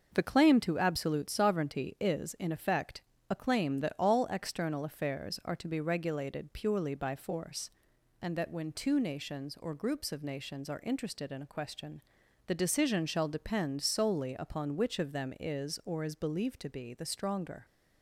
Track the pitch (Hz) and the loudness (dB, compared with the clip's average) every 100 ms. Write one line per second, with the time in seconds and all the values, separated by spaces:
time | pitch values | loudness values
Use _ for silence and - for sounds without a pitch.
0 | _ - - 262 311 254 - 156 185 160 | _ 0 4 8 10 10 6 2 2 2
1 | 165 151 - - 208 175 147 - - - | 2 0 0 4 4 4 0 -2 -6 0
2 | 208 143 165 - 180 156 - 165 - - | 0 0 -4 -4 -4 -2 0 0 0 -12
3 | _ _ _ 190 - 247 151 135 147 - | _ _ _ -2 2 2 2 0 0 2
4 | 190 233 247 190 - - 165 147 151 - | 4 4 2 -2 -4 -2 -2 -2 -6 -2
5 | 147 135 - - - 170 170 160 151 175 | -2 -2 -6 -8 -6 -6 -2 -2 0 0
6 | 165 147 139 139 147 - 214 208 151 139 | 0 -2 -4 -6 -10 -4 0 2 0 -2
7 | 135 135 - 170 - - - _ _ _ | -2 -4 -4 -6 -6 -10 -10 _ _ _
8 | _ _ 180 170 170 170 156 - 269 285 | _ _ -4 -2 -2 -4 -6 -2 2 2
9 | 208 143 - 143 143 - 165 147 220 294 | 2 -2 -6 -6 -8 -8 -8 -2 -2 -2
10 | - 143 147 139 - 139 143 147 - 262 | -4 -4 -6 -6 -8 -8 -6 -6 -4 -4
11 | 208 - 143 135 143 - 147 - 151 151 | -4 -6 -8 -8 -8 -6 -8 -8 -12 -14
12 | _ _ _ _ - 170 180 - 294 196 | _ _ _ _ -4 0 2 4 4 4
13 | 156 170 156 151 - 220 151 139 - - | 2 0 0 -2 -2 0 0 0 0 2
14 | 220 170 131 131 - 156 147 143 247 - | 2 2 -2 -6 -6 -4 -2 0 0 0
15 | 147 143 131 - - 143 143 165 - 160 | -2 -2 -4 -4 -4 -4 -4 -6 -4 -4
16 | 156 151 156 160 247 - 143 131 120 123 | -4 -2 -2 0 -2 -4 -10 -8 -10 -8
17 | 165 - 196 202 170 - - _ _ _ | -8 -4 -2 -2 -4 -10 -16 _ _ _